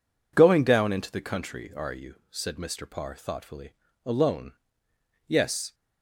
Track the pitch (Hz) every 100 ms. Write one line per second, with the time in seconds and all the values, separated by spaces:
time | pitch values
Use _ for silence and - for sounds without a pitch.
0 | _ _ _ - 165 175 131 117 107 95
1 | - 98 - 95 82 60 57 - 76 65
2 | 64 - _ - - 78 85 - - -
3 | 69 - - 71 - 73 69 _ _ _
4 | - 120 151 80 - _ _ _ _ _
5 | _ _ _ 156 - - - _ _ _